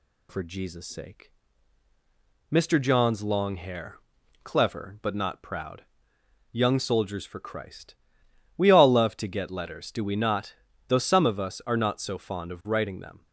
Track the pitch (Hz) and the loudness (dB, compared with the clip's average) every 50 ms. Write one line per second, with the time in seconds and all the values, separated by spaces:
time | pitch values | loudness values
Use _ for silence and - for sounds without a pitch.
0 | _ _ _ _ _ _ - 98 90 82 90 95 95 90 82 85 82 - - - | _ _ _ _ _ _ -8 -8 -8 -8 -8 -8 -8 -8 -10 -12 -14 -14 -12 -14
1 | - - 101 - - _ _ _ _ _ _ _ _ _ _ _ _ _ _ _ | -14 -14 -18 -20 -20 _ _ _ _ _ _ _ _ _ _ _ _ _ _ _
2 | _ _ _ _ _ _ _ _ _ _ 143 160 165 - 170 147 127 131 131 123 | _ _ _ _ _ _ _ _ _ _ 0 0 2 2 0 2 2 2 4 4
3 | 120 117 113 101 104 104 104 101 101 98 98 87 85 92 90 85 - - - - | 4 2 0 -2 -2 -2 -2 -2 -2 -2 -6 -8 -10 -10 -10 -10 -12 -14 -16 -20
4 | _ _ _ _ _ _ _ _ _ - - 156 120 101 - - - 98 101 107 | _ _ _ _ _ _ _ _ _ -2 2 2 2 2 0 -8 -12 -12 -16 -6
5 | - 104 98 101 101 92 - _ - - 98 82 78 78 50 - _ _ _ _ | -6 -4 -2 -2 -4 -4 -6 _ -12 -10 -8 -8 -8 -10 -14 -18 _ _ _ _
6 | _ _ _ _ _ _ _ _ _ _ - 113 123 123 131 131 - - 120 113 | _ _ _ _ _ _ _ _ _ _ -2 0 2 2 2 0 0 0 0 0
7 | 107 95 101 95 - - - 95 - - - - - - - - - - _ _ | 0 0 -6 -10 -10 -10 -16 -14 -14 -12 -12 -14 -14 -14 -18 -20 -20 -20 _ _
8 | _ _ _ _ _ _ _ _ _ _ _ - 180 202 190 175 147 131 123 117 | _ _ _ _ _ _ _ _ _ _ _ 2 6 8 10 10 10 10 8 6
9 | 113 110 - - 113 98 90 101 92 80 92 90 85 85 80 80 - - - 117 | 4 2 0 -4 -8 -6 -4 -6 -6 -6 -6 -8 -8 -8 -10 -14 -14 -10 -8 -6
10 | 107 101 101 104 113 113 104 101 101 - - _ _ _ _ _ _ _ 127 127 | -4 -2 -2 0 0 0 0 -2 -4 -10 -20 _ _ _ _ _ _ _ 0 0
11 | - - 190 190 165 120 101 98 98 95 - - - 120 117 113 113 104 - - | 2 4 2 4 4 2 0 -2 -6 -6 -8 -10 -4 -2 0 0 0 0 -2 -4
12 | - - 98 90 - - 98 90 85 87 90 87 - 104 110 110 107 98 95 90 | -8 -8 -8 -8 -8 -8 -8 -8 -6 -8 -10 -10 -4 -2 0 0 0 -2 -6 -10
13 | 90 82 85 - _ _ | -14 -16 -18 -20 _ _